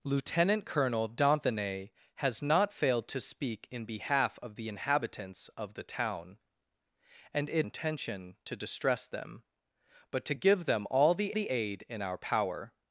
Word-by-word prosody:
Lieutenant 170 +9 +2
Colonel 125 -6 +1
D'Anthonay 110 -6 +1 0.2
has 135 -6 0
not 170 +8 +4
failed 120 - +1
to 135 - -1
speak 115 -5 -3
in 120 -3 -7
behalf 130 +5 +1
of 115 -4 -11
the 110 0 -7
inhabitants 105 -4 -1
of - - -9
the - - -8
town; 90 +5 -4 0.9
and 145 0 0
it 160 -1 +1
intention 100 - -5
to - - -4
distress - - +2
them, - - -10 0.7
but - - -3
to 145 - +3
give 190 +5 +5
them 105 -9 +1
all 145 +6 +6
the 205 +2 -2
the 215 -1 -1
aid 110 -6 -2
in 110 -3 -7
our 90 -2 -3
power. - - -2
130 Hz, 155 wpm, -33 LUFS, 105-150 Hz, 0.9 s, all